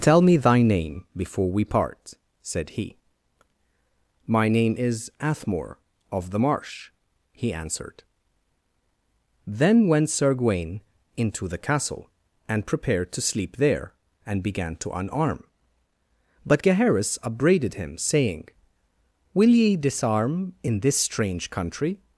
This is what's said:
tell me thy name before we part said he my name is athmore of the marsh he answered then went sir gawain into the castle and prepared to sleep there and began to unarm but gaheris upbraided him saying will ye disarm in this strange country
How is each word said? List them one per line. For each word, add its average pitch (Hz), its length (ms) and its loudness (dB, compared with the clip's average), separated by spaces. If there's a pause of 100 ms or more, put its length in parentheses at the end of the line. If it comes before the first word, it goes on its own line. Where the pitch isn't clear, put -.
tell 165 220 6
me 180 120 8
thy 123 280 6
name 87 420 0 (100)
before 92 360 -2
we 101 120 0
part - 520 -4 (260)
said - 300 -6
he - 260 -8 (1300)
my 110 240 2
name 113 260 2
is 117 440 -4
athmore 95 560 -4 (360)
of 92 200 -6
the 101 80 -2
marsh - 500 -2 (420)
he 113 220 -6
answered - 480 -10 (1400)
then 190 420 4
went 151 220 4
sir 139 240 2
gawain 101 480 -2 (360)
into 110 300 -2
the 85 120 -6
castle - 500 -4 (400)
and 107 160 -2
prepared 98 460 -2
to - 100 -8
sleep - 360 -6
there 120 360 -2 (320)
and 101 160 -4
began 92 360 -4
to - 120 -8
unarm 98 540 -4 (1040)
but - 180 2
gaheris 185 580 2
upbraided 135 540 0
him 80 220 -10
saying 113 500 -2 (880)
will 220 160 6
ye 226 240 6
disarm 143 880 -2
in 113 160 0
this 139 160 2
strange - 560 -4
country 139 480 -4 (180)